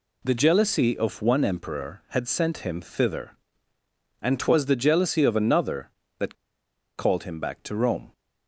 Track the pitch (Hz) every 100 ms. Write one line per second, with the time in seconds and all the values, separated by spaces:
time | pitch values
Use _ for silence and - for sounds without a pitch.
0 | _ _ 143 120 151 185 208 - 120 -
1 | 107 - 110 135 120 90 - 73 69 101
2 | _ 127 123 - 165 160 95 85 - -
3 | 120 78 60 _ _ _ _ _ _ _
4 | _ _ 117 131 - 160 135 127 139 165
5 | 185 - 135 107 107 160 120 69 - _
6 | _ _ 101 - _ _ _ _ _ -
7 | 110 90 95 82 76 69 - 107 120 82
8 | 58 _ _ _